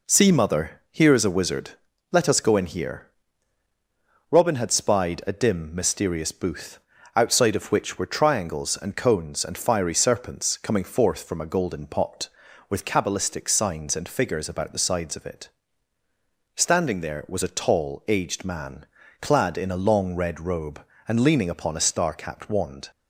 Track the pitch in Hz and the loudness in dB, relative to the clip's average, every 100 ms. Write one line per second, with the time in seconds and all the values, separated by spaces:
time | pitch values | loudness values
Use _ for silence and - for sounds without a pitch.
0 | - - 202 156 101 78 82 - _ - | 2 6 8 6 4 0 -2 -10 _ 4
1 | 156 127 104 90 85 69 - - _ _ | 6 6 4 0 -2 -4 -8 -20 _ _
2 | _ 175 156 135 - 104 87 92 65 - | _ 2 4 2 4 2 2 -6 -6 -8
3 | - _ _ _ _ _ _ _ _ _ | -16 _ _ _ _ _ _ _ _ _
4 | _ _ _ 156 175 139 113 - - 101 | _ _ _ 4 4 0 0 0 2 2
5 | 87 85 - 98 123 87 78 87 87 - | 2 -2 -6 0 0 0 -6 -4 -4 0
6 | 101 82 78 - 92 78 - - _ _ | 0 0 -4 -4 -6 -6 -12 -20 _ _
7 | - - 117 - 117 98 - 104 - - | -2 2 2 4 4 2 0 0 0 -8
8 | 92 - 151 127 85 76 71 - 98 - | -6 2 2 2 -2 -6 -4 -4 -6 0
9 | 127 101 80 71 - 90 - 110 87 80 | 2 2 0 -6 -6 -4 0 0 0 2
10 | - 120 - 67 - - - 104 92 - | 2 0 -4 -6 -6 -4 -2 -2 -2 2
11 | 107 82 - 85 80 95 90 76 73 - | 2 2 -8 -8 -4 -2 -2 -6 -6 -4
12 | - - - _ - - _ 98 - 151 | -4 -6 -16 _ -20 -20 _ -6 0 0
13 | 107 98 - - - - 104 80 73 80 | 0 -2 -4 -6 -2 0 0 -4 -6 -6
14 | 87 - 82 80 78 - 73 - - 90 | -6 -4 -2 -2 -6 -8 -6 -4 -2 -2
15 | 80 - - - - _ _ _ _ _ | -4 -10 -12 -16 -20 _ _ _ _ _
16 | _ _ _ _ _ - - 175 160 95 | _ _ _ _ _ -4 2 2 2 -4
17 | 80 73 - 92 90 - - 95 71 71 | -4 -8 -6 -4 -4 -2 2 2 0 -6
18 | - 101 85 - 92 85 69 67 - _ | -2 0 0 -8 -6 -8 -10 -14 -20 _
19 | - _ - 147 92 82 95 90 98 107 | -20 _ 2 2 4 -2 -4 0 2 2
20 | 92 87 87 82 82 85 76 71 - _ | 0 -2 -4 -4 -4 -4 -6 -12 -20 _
21 | - 113 135 156 90 82 80 78 - - | -4 2 2 2 0 -4 -6 -2 -2 0
22 | 82 - - - - 104 76 67 - _ | -4 -4 -12 -12 -4 -4 -4 -10 -18 _